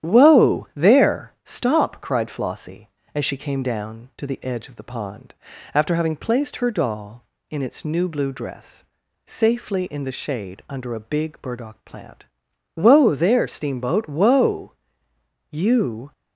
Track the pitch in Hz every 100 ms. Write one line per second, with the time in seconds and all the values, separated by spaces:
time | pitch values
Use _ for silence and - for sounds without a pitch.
0 | 165 220 294 294 135 92 - 147 170 269
1 | 160 87 120 _ - - 240 311 147 -
2 | - 127 113 - 101 95 - - 104 _
3 | _ 147 143 135 143 139 127 110 107 113
4 | 123 - 135 139 127 120 - 113 - 120
5 | 101 101 - - - - - 147 156 170
6 | 160 156 - 247 285 - 240 208 127 107
7 | 104 117 _ _ _ 151 131 - 151 165
8 | 180 147 139 135 104 - - - _ _
9 | _ _ - - 220 233 - 190 185 147
10 | 131 - - 123 98 95 - 135 123 113
11 | 110 151 156 - 131 120 113 110 - 107
12 | - - - _ _ _ _ - 196 294
13 | 254 135 175 247 139 - 147 127 123 180
14 | 214 143 208 269 165 80 95 _ _ _
15 | _ _ _ _ _ 147 196 247 143 110
16 | 143 _ _